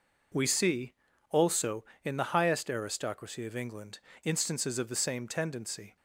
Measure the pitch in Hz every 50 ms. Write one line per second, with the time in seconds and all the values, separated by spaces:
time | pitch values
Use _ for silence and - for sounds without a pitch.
0 | _ _ _ _ _ _ - 143 135 131 - - 202 185 147 120 127 - _ _
1 | _ _ _ _ _ _ - 151 170 170 - - - 113 107 110 - - - _
2 | _ 143 139 139 135 - - 170 170 170 156 143 - - 131 113 107 101 - -
3 | - 113 104 - 120 107 - - 117 113 110 123 123 120 110 107 104 104 110 -
4 | _ - - - - 160 160 - - - 160 135 - 139 120 123 123 113 123 -
5 | - 151 127 123 123 113 - 160 160 160 139 120 113 - - - 110 98 _ _